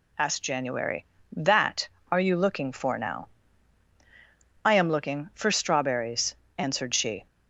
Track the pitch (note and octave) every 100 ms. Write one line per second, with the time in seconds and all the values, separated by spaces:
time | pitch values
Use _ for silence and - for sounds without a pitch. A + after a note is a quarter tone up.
0 | _ - D3+ - - C3 B2+ B2+ - -
1 | _ _ _ - D#3+ G#3 D3+ - - _
2 | _ F3+ F#3+ F3 G3 - C#3 - C3 A#2
3 | G#2+ C2 - _ _ _ _ _ _ _
4 | _ - - _ _ _ A3 G#3 E3+ D3+
5 | C#3+ C#3+ D#3 - G#3+ - - D#3 C#3 B2
6 | A#2 A#2+ - - _ - C3+ C3 B2+ -
7 | A#2 G2 - _